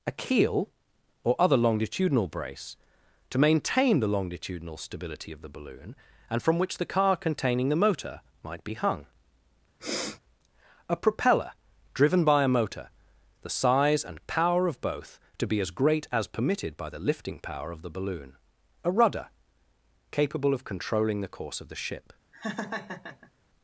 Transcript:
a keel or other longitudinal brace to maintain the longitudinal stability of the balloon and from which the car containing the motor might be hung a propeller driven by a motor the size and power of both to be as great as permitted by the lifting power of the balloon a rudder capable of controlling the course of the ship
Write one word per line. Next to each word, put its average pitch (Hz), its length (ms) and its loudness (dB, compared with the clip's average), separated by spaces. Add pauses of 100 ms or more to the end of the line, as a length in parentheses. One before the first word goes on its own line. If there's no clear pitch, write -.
a 131 40 -2
keel 156 580 0 (540)
or 120 140 2
other 170 200 4
longitudinal 117 680 2
brace 71 480 -10 (540)
to - 80 -2
maintain 160 640 4
the 110 80 2
longitudinal 87 680 -4
stability 82 540 -10
of 76 100 -14
the 78 80 -12
balloon 71 460 -14 (340)
and 117 120 0
from 165 160 2
which 185 220 -2
the 175 60 -2
car 190 300 2
containing 131 540 0
the 147 60 0
motor 160 460 0 (220)
might 82 200 -10
be 107 100 -8
hung 107 320 -2 (1800)
a 117 80 2
propeller 202 560 2 (420)
driven 156 300 6
by 147 180 6
a 135 60 4
motor 113 420 0 (520)
the - 80 -12
size 139 540 4
and - 220 -12
power 175 400 2
of 160 140 -2
both - 400 -6 (180)
to 120 80 0
be 104 140 0
as 90 100 -2
great 147 400 0
as 110 160 0
permitted 117 500 -2
by 78 140 -6
the 76 80 -10
lifting 90 400 -4
power 73 320 -8
of 82 120 -10
the 85 80 -10
balloon 82 440 -6 (480)
a 175 80 2
rudder 185 360 2 (840)
capable 139 440 0
of 127 100 -6
controlling 107 560 -2
the 95 80 -4
course - 320 -10
of 73 80 -14
the 80 80 -12
ship - 360 -10 (1500)